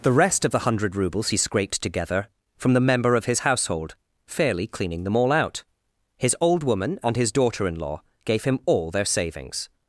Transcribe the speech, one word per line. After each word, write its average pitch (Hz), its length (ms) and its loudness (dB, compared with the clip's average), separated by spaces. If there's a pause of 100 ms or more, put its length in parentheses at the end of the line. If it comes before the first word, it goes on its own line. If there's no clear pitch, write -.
The 135 80 4
rest 160 340 4
of 139 60 2
the 120 80 0
hundred 104 360 0
roubles 98 340 -2
he 104 100 0
scraped - 440 -2
together 92 460 -2 (280)
from - 180 2
the 127 60 6
member 123 360 4
of 113 100 0
his 120 140 0
household, 87 560 -2 (300)
fairly 107 400 -2
cleaning 85 380 -6
them 101 120 0
all 123 160 4
out. 143 320 -2 (520)
His - 260 0
old 170 220 2
woman 120 380 0
and 117 140 0
his 120 160 0
daughter 117 360 2
in 82 100 -4
law 76 240 -6 (220)
gave 110 200 0
him 131 220 0
all 87 260 2
their 98 140 0
savings. - 640 -6 (180)